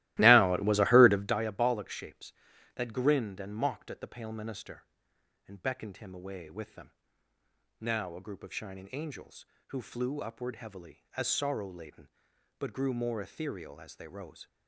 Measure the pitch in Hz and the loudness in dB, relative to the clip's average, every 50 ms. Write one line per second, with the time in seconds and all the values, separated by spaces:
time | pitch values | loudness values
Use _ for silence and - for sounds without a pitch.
0 | _ _ _ - 208 117 123 117 98 92 92 - 101 104 107 98 101 - 120 127 | _ _ _ 6 8 10 10 8 8 4 2 2 2 2 4 2 4 8 12 12
1 | 127 110 101 101 101 101 113 107 113 110 101 95 123 123 120 107 98 - - - | 12 12 10 6 2 0 0 0 0 -4 0 0 0 0 0 -2 -6 -10 -10 -12
2 | 98 78 - _ - - _ _ _ _ - - - _ _ - 123 120 107 131 | -12 -14 -14 _ -20 -20 _ _ _ _ -20 -20 -20 _ _ -8 -8 -4 -4 0
3 | 123 139 151 139 117 104 95 92 98 101 104 107 131 143 117 - - - 104 - | 2 2 2 2 0 -4 -6 -8 -8 -8 -4 -2 -2 -2 -4 -6 -12 -14 -10 -10
4 | - 117 - 127 113 110 113 110 107 113 107 - - - 85 - _ _ _ _ | -12 -12 -10 -10 -10 -8 -8 -8 -8 -8 -10 -10 -12 -14 -16 -16 _ _ _ _
5 | _ _ _ _ _ _ _ _ _ - 101 95 - 135 127 - - 107 92 - | _ _ _ _ _ _ _ _ _ -18 -18 -6 -6 -6 -6 -4 -10 -12 -10 -12
6 | 110 95 92 90 90 95 98 92 82 76 80 101 107 - - 92 78 76 _ _ | -14 -12 -12 -10 -10 -10 -10 -10 -12 -10 -8 -8 -8 -8 -10 -20 -20 -20 _ _
7 | _ _ _ _ _ _ _ _ _ _ _ _ _ _ _ _ 110 117 113 110 | _ _ _ _ _ _ _ _ _ _ _ _ _ _ _ _ -4 -4 -4 -2
8 | 98 90 85 90 92 107 101 92 - 90 - - 110 98 95 95 95 98 - 143 | -4 -6 -8 -10 -10 -10 -10 -10 -10 -10 -10 -10 -8 -8 -10 -12 -12 -10 -8 -8
9 | 160 156 123 95 - - - - - _ _ _ _ _ - 131 110 - - 120 | -8 -8 -10 -12 -16 -16 -20 -20 -20 _ _ _ _ _ -8 -8 -8 -8 -4 -4
10 | 123 127 143 147 104 113 - - 123 123 120 - 117 110 95 92 87 80 73 _ | -2 -2 -2 -4 -8 -8 -8 -6 -8 -8 -8 -8 -14 -12 -12 -12 -14 -14 -18 _
11 | _ _ - - 165 - - - 143 139 143 113 101 95 90 87 82 76 - - | _ _ -8 -6 -2 -2 -2 -2 0 -2 -2 -2 -4 -6 -8 -10 -12 -14 -14 -20
12 | 73 _ _ _ _ _ _ _ _ _ _ _ 139 120 - 131 135 135 123 120 | -20 _ _ _ _ _ _ _ _ _ _ _ -8 -8 -4 -2 0 0 0 0
13 | 120 120 117 107 98 - - - 156 151 107 92 80 71 73 80 80 82 - _ | -2 -2 -2 -2 -6 -8 -8 -6 -6 -4 -4 -6 -10 -12 -12 -14 -16 -16 -14 _
14 | 85 78 80 101 92 78 78 - - _ _ _ _ | -14 -12 -10 -10 -12 -12 -14 -18 -20 _ _ _ _